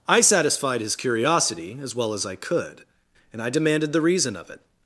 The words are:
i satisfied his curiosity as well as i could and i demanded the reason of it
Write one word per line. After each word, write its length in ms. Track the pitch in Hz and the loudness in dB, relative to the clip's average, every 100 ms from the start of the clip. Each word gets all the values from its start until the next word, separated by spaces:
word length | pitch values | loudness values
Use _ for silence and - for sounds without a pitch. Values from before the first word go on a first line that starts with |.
| - | 4
i 140 | 208 | 4
satisfied 600 | 226 196 147 - 135 123 | 6 4 2 0 -2 -2
his 140 | 107 | -2
curiosity 800 | - 131 113 131 165 - 82 85 127 | -4 0 2 2 2 0 -4 -10 -10
as 140 | 135 | -8
well 180 | 123 110 | -4 -4
as 120 | 107 | -4
i 100 | 98 | -6
could 480 | 92 - 170 80 - - _ _ _ _ | -8 -2 -2 -2 -14 -20 _ _ _ _
and 100 | 110 | -8
i 80 | 117 | -4
demanded 440 | 151 156 151 151 | 0 2 0 0
the 80 | 160 | 0
reason 340 | 160 185 131 | 2 0 -2
of 140 | 92 - | -4 -14
it 100 | - _ _ | -20 _ _